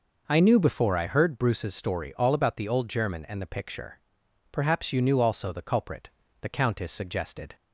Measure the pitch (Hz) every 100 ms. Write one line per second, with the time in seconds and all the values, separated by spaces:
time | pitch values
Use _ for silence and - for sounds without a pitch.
0 | _ _ - 151 190 233 160 - 113 87
1 | 87 135 170 127 123 113 104 - 110 90
2 | 71 - 123 151 131 - 104 123 117 120
3 | 110 82 78 101 95 - - - - -
4 | _ _ _ _ _ - 147 165 - 127
5 | 127 135 117 104 95 87 - 117 - -
6 | - _ _ _ - - 127 - 90 -
7 | 95 98 80 - 76 - _